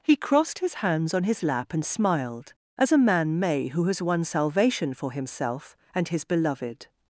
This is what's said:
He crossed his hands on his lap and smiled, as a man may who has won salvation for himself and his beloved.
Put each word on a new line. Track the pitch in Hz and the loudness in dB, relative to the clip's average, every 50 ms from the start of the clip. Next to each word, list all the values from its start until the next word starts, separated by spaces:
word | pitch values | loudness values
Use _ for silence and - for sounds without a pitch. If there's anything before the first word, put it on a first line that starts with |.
| _ | _
He | - 302 | 4 2
crossed | - - - 285 294 320 - - - | 2 4 2 4 4 4 2 -4 -4
his | 359 349 - | -6 -6 -4
hands | - - 185 160 156 160 160 - | -2 -2 0 0 0 0 0 0
on | 185 180 | 0 0
his | 208 226 - - | 0 -2 0 0
lap | 151 135 123 123 _ - | -2 -2 -2 -4 _ -4
and | 160 151 | -4 -4
smiled, | - - - 214 196 175 147 131 120 117 117 - - - _ _ _ _ | -2 -2 0 0 2 2 0 -2 -6 -8 -12 -16 -18 -20 _ _ _ _
as | - 262 254 | -2 2 4
a | 320 | 6
man | 285 254 220 185 170 160 156 160 170 | 6 6 6 4 2 2 0 0 0
may | 190 180 151 139 127 | 0 0 0 0 -2
who | 127 131 170 170 | -2 -2 0 0
has | 185 190 - | 0 0 -2
won | 185 170 175 170 165 | 0 0 0 0 -2
salvation | - - 160 151 151 147 196 214 254 240 - 170 139 131 | -2 0 0 0 0 2 2 2 2 2 0 -4 -6 -4
for | - - 131 | -6 -8 -6
himself | 123 147 131 131 - - 139 120 120 143 - - - _ _ _ - | -6 -6 -8 -8 -6 -4 -4 -4 -4 -6 -10 -18 -20 _ _ _ -4
and | 185 170 - | -4 -2 -2
his | 175 160 - | -4 -6 -2
beloved. | _ 180 170 160 156 135 - 127 120 117 _ - _ _ _ _ | _ 0 0 2 0 -2 -2 -6 -10 -10 _ -18 _ _ _ _